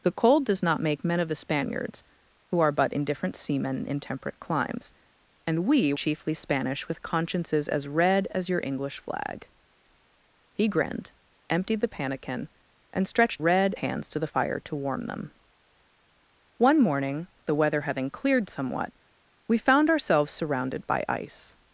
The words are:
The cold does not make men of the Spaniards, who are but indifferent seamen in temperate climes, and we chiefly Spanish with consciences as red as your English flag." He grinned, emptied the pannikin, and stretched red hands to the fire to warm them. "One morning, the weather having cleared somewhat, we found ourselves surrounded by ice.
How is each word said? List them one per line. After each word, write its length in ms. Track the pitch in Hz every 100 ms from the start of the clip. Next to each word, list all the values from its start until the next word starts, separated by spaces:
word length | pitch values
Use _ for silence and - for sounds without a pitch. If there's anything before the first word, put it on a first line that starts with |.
The 80 | 175
cold 340 | - 233 294
does 180 | 254 190
not 180 | 175 156
make 220 | 156 151
men 160 | 170 175
of 80 | 160
the 80 |
Spaniards, 680 | 156 - 147 - - - - _ _ _ _ _
who 120 | 175
are 120 | 156
but 220 | 143 135
indifferent 420 | 143 147 143 185
seamen 500 | - - 139 135 135
in 140 | - 143
temperate 400 | - 135 - -
climes, 540 | - 156 - - - _ _ _ _ _
and 200 | - 160
we 280 | 190 294 147
chiefly 420 | 143 151 151 -
Spanish 540 | 156 - 139 135 139 -
with 140 | 170
consciences 680 | - 165 165 180 165 156 147
as 200 | 147 143
red 380 | 151 180 196 190
as 160 | 190 180
your 120 | 180
English 360 | - 135 139 -
flag." 480 | - 50 50 - - _ _ _ _ _ _ _ _ _ _
He 160 | - 220
grinned, 440 | 165 - - - _ _ _ _
emptied 300 | 165 185 220
the 80 | 226
pannikin, 600 | - 135 135 - 127 156 _ _ _ _
and 140 | - 190
stretched 360 | - 233 -
red 380 | 160 185 196 190
hands 340 | 131 135 156
to 80 | 147
the 80 |
fire 340 | 156 135 139 -
to 140 | -
warm 320 | 147 139 131 -
them. 260 | - - _ _ _ _ _ _ _ _ _ _ _ _ _
"One 220 | 240 311
morning, 460 | 202 139 139 143 175 _ -
the 80 |
weather 280 | 147 151 147
having 280 | 147 135 135
cleared 380 | - 277 262 196
somewhat, 440 | - 135 - - _ _ _ _ _ -
we 100 | 226
found 320 | - 269 302
ourselves 440 | 320 - 156 151
surrounded 540 | - 151 131 131 135 -
by 180 | - -
ice. 460 | - 147 - - - _